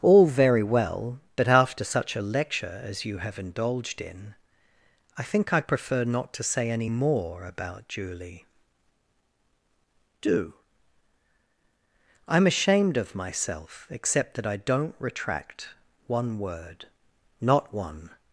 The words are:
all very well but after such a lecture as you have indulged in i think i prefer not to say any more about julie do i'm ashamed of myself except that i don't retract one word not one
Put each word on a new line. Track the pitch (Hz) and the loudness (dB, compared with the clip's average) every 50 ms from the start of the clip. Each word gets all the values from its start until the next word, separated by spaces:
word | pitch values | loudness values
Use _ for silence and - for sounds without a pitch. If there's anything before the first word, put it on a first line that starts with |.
all | - 175 190 202 185 | 8 10 10 10 10
very | 156 127 139 135 131 123 113 104 | 8 6 4 6 6 6 4 2
well | 104 117 120 107 82 87 95 113 120 123 131 _ _ _ | 2 2 2 2 0 -4 -6 -6 -8 -8 -10 _ _ _
but | - 123 | 0 4
after | 123 127 131 131 - - - 104 | 8 8 8 6 6 0 -8 -8
such | - - 127 - - - | -2 -2 -2 -2 -2 -6
a | 113 | -4
lecture | 101 101 110 135 151 - - - - 87 90 101 - | -4 -2 -2 -2 -4 -4 -6 -8 -8 -10 -12 -12 -10
as | 107 101 - - | -10 -10 -8 -8
you | 110 101 90 | -8 -8 -6
have | 90 110 95 | -8 -8 -8
indulged | - 95 90 85 - 113 120 127 127 117 - - - | -8 -12 -8 -4 -2 -2 -2 -2 -4 -6 -8 -10 -10
in | 82 82 87 92 101 107 104 _ _ _ _ _ _ _ _ _ _ _ _ _ _ _ _ | -12 -12 -12 -16 -16 -18 -18 _ _ _ _ _ _ _ _ _ _ _ _ _ _ _ _
i | - - | -10 -8
think | - - 208 208 - - | -2 0 -2 0 2 0
i | 160 | -2
prefer | - - 147 - - - 135 127 120 | 0 0 -4 -4 -2 -2 -2 0 0
not | 120 120 123 - - - | 0 0 -2 -4 -6 -10
to | - 123 | -8 -6
say | - - 131 120 117 | -4 -2 -2 -2 -2
any | 117 113 113 | -2 -2 -2
more | 113 117 117 135 151 151 113 87 82 87 90 92 | -2 -2 0 0 0 0 0 -2 -4 -8 -10 -12
about | 90 92 - 92 90 90 101 110 - | -12 -10 -8 -8 -8 -10 -12 -16 -12
julie | - 110 98 92 90 87 90 90 90 90 _ _ _ _ _ _ _ _ _ _ _ _ _ _ _ _ _ _ _ _ _ _ _ _ _ _ _ _ _ _ _ _ _ _ _ _ | -10 -10 -8 -8 -10 -12 -12 -14 -16 -18 _ _ _ _ _ _ _ _ _ _ _ _ _ _ _ _ _ _ _ _ _ _ _ _ _ _ _ _ _ _ _ _ _ _ _ _
do | - 214 180 127 87 - - _ _ _ _ _ _ _ _ _ _ _ _ _ _ _ _ _ _ _ _ _ _ _ _ _ _ _ _ _ _ _ _ _ _ | 0 0 0 0 0 -4 -12 _ _ _ _ _ _ _ _ _ _ _ _ _ _ _ _ _ _ _ _ _ _ _ _ _ _ _ _ _ _ _ _ _ _
i'm | - 160 170 190 | 2 4 6 6
ashamed | 180 - - - - 196 202 202 190 143 | 6 4 4 4 4 6 6 4 4 2
of | 123 101 - - | 0 -2 -2 -6
myself | 98 90 90 - - - - 87 78 80 - - - - _ | -8 -8 -6 -6 -6 -4 -4 -6 -8 -10 -16 -20 -20 -16 _
except | 131 - - - - 143 131 - _ | -14 -6 -4 0 0 0 0 0 _
that | - 104 | -6 -4
i | 107 104 | -4 -4
don't | 101 - - 127 135 151 - - _ | -2 0 0 0 0 0 -4 -6 _
retract | - 120 - - - - 85 71 - - - - - - - _ _ _ _ _ _ | -8 -8 -6 -6 -6 -4 -4 -6 -6 -10 -18 -18 -18 -18 -18 _ _ _ _ _ _
one | - 120 117 123 120 110 104 | -4 -2 -2 -2 -2 -4 -4
word | 101 92 87 82 82 80 85 _ - _ _ _ _ _ _ _ _ _ _ _ | -6 -6 -8 -8 -12 -16 -18 _ -20 _ _ _ _ _ _ _ _ _ _ _
not | 113 123 139 147 - - - | 2 4 4 4 2 -2 -8
one | 104 95 80 76 78 80 87 - _ _ _ | -8 -6 -6 -10 -12 -16 -18 -20 _ _ _